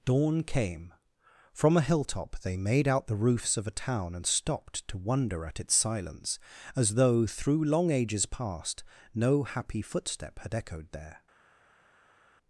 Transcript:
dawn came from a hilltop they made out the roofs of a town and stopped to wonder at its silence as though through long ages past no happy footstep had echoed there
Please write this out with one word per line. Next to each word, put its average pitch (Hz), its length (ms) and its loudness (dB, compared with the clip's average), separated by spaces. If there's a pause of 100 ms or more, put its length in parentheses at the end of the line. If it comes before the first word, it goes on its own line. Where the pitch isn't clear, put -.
dawn 151 380 2
came 87 540 -2 (580)
from 156 240 6
a 170 40 6
hilltop 135 580 -2
they 92 180 -4
made 117 300 2
out 135 180 2
the 113 100 -2
roofs 113 400 2
of 104 120 -4
a 107 100 -6
town 92 380 -4
and 85 100 -8
stopped - 640 -4
to - 100 -8
wonder 98 480 0
at - 140 -10
its - 160 0
silence 98 640 -2 (360)
as 107 200 2
though 120 320 6
through 151 360 0
long 160 280 2
ages 110 340 0
past - 580 -8 (300)
no 131 300 2
happy 113 400 -4
footstep - 560 -8
had - 160 -6
echoed 80 360 -8
there 78 300 -14 (1300)